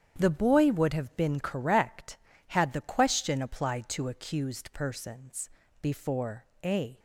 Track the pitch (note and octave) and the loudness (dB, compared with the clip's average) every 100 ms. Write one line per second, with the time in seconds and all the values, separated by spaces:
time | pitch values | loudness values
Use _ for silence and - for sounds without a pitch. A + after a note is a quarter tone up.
0 | _ - F#3 D3 A3 C#4+ D4+ F#3 D#3+ D#3 | _ 0 0 2 4 6 6 4 2 0
1 | C3 - D#3+ C#3+ - C3+ C3 G#3 C#3+ - | -4 -2 0 0 -4 -4 2 2 2 -6
2 | - - _ _ _ F#3 D3+ C#3+ - - | -18 -20 _ _ _ 0 2 -2 -4 2
3 | C4 - - C#3 C3 - C3+ B2 A2+ - | 2 2 0 -2 -2 -4 -2 -4 -6 -4
4 | B2+ B2 - D#3 C3+ A#2+ - - C#3+ B2+ | -4 -6 -6 -4 -4 -6 -14 -6 -6 -6
5 | B2 A#2 C3 - - - _ _ D3 C#3 | -12 -14 -14 -12 -12 -16 _ _ -4 -4
6 | - B2+ A#2+ A2+ _ _ F3+ G3 A#2+ B2+ | -2 -2 -2 -8 _ _ -2 -2 -2 -8